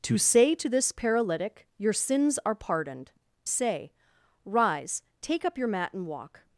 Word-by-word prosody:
to -, -, +1 dB
say 245 Hz, +6 st, +7 dB
to 310 Hz, -, -4 dB
this 260 Hz, 0 st, +3 dB
paralytic, 220 Hz, -5 st, -2 dB
'Your 215 Hz, +1 st, 0 dB
sins 270 Hz, +7 st, +2 dB
are 215 Hz, +1 st, 0 dB
pardoned,' 145 Hz, -9 st, -5 dB, 0.3 s
say, -, -, -2 dB, 0.5 s
'Rise, 230 Hz, +3 st, 0 dB, 0.2 s
take 330 Hz, +3 st, -3 dB
up 340 Hz, -7 st, -3 dB
your 245 Hz, -, -1 dB
mat, 185 Hz, -5 st, -3 dB
and 185 Hz, -2 st, -8 dB
walk?' 150 Hz, -2 st, -12 dB
225 Hz, 155 wpm, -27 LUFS, 185-260 Hz, 0.5 s, say